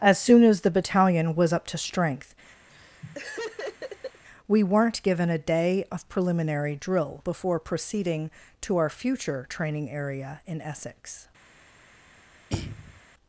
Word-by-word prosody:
As 200 -2 +7
soon 240 -2 +9
as 215 -6 +7
the 200 - +3
battalion 180 -3 +3
was 175 0 +3
up 170 - -2
to 170 - -6
strength, 160 -6 -3 2.1
we 210 0 +4
weren't 215 +3 +3
given 180 -3 +1
a 165 - +1
day 170 +4 0
of 180 -3 -10
preliminary 155 -6 -1
drill 155 -2 -3
before 175 -1 -3
proceeding 165 -2 -4 0.3
to 195 -5 -1
our 155 -2 +2
future 240 - -4
training 150 -5 -5
area 140 0 -8
in 160 -3 -8
Essex. 150 -3 -12
170 Hz, 115 wpm, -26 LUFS, 155-190 Hz, 2.1 s, soon